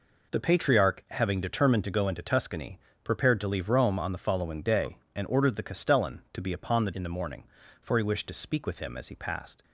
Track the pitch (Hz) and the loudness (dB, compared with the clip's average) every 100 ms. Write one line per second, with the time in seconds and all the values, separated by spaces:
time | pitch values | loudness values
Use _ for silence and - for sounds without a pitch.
0 | _ _ _ 123 - 175 - 113 95 - | _ _ _ -2 2 4 6 6 6 2
1 | _ - 107 98 87 - 143 117 98 104 | _ -2 2 2 -2 2 4 4 2 0
2 | 98 90 - 131 - 87 65 95 _ _ | 0 -2 -2 0 0 -4 -8 -12 _ _
3 | - 110 131 110 101 98 92 127 117 95 | -6 2 2 2 0 -2 0 2 2 0
4 | 85 92 - 95 85 78 113 107 69 - | -4 -4 -2 0 -2 -4 0 0 -2 -8
5 | _ - 95 131 135 104 - 98 - 135 | _ -8 -2 2 2 0 -6 -4 0 2
6 | 82 62 _ - 95 85 - 117 104 92 | 0 -8 _ -8 -6 -6 0 0 0 -2
7 | 87 87 85 58 - _ - - - 120 | -6 -4 -6 -8 -16 _ -20 -20 -2 0
8 | 104 101 - 92 - 151 - - 67 62 | 0 -2 -2 -4 -2 -2 -4 -6 -6 -6
9 | - - - 82 - - _ | -8 -8 -6 -6 -8 -16 _